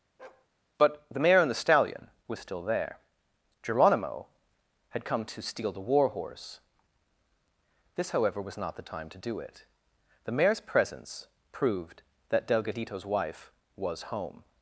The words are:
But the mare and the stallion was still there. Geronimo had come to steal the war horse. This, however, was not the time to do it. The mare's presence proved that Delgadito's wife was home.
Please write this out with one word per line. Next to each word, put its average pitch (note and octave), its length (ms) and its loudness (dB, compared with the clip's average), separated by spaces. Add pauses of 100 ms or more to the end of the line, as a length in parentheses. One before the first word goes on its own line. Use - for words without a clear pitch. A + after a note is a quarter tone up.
(760)
But D3 340 4
the C3 80 -6
mare F3+ 220 8
and D3 100 4
the A2 40 0
stallion - 540 2 (180)
was A2 120 -6
still F#2 260 -8
there. F#2+ 360 -2 (640)
Geronimo A2+ 640 2 (640)
had A2+ 140 -6
come A#2 200 -2
to G#2+ 180 -10
steal G#2+ 300 -4
the G2 80 -10
war C3 300 4
horse. - 500 -10 (1400)
This, F3 140 -4
however, G#2+ 300 2
was G2 160 -8
not F#2 200 -6
the - 60 -12
time D#2 280 -10
to - 80 -16
do G2+ 240 -6
it. - 240 -14 (600)
The A2 80 -4
mare's F3+ 280 2
presence - 680 0 (240)
proved F#2+ 500 -2 (280)
that - 160 0
Delgadito's G#2+ 600 -2
wife G2 460 -4 (240)
was F2+ 280 -6
home. G2 400 -10 (180)